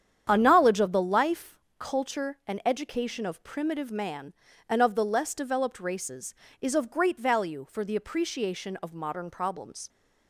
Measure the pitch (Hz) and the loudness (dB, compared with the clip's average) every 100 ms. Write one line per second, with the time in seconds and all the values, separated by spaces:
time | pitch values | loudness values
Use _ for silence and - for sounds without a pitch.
0 | _ _ - 208 240 359 262 196 196 185 | _ _ 2 6 8 10 8 6 2 2
1 | 180 208 294 339 - _ _ _ - 269 | 2 2 2 -2 -8 _ _ _ -4 -4
2 | 262 294 277 277 - 196 - 240 302 247 | -2 -6 -6 -8 -8 -2 0 0 -4 -4
3 | 240 - 202 160 - - 302 294 262 208 | -4 -4 -6 -8 -10 -6 -4 -4 -6 -6
4 | 202 143 139 - _ - - 226 240 208 | -6 -8 -14 -20 _ -20 -2 4 4 4
5 | 208 220 302 - 262 262 254 254 180 185 | 2 0 -2 -6 -4 -2 -2 -4 -6 -6
6 | - - - - - _ 262 294 233 302 | -8 -12 -14 -16 -20 _ 0 0 0 0
7 | 359 339 247 233 180 147 135 - 202 214 | 0 0 0 0 0 -8 -10 -8 -4 -4
8 | - 330 339 277 202 180 202 190 170 165 | -2 -4 -4 -2 -4 -4 -8 -8 -10 -8
9 | 151 156 175 - 185 170 117 - - _ | -6 -6 -10 -4 -4 -4 -14 -14 -18 _
10 | _ _ | _ _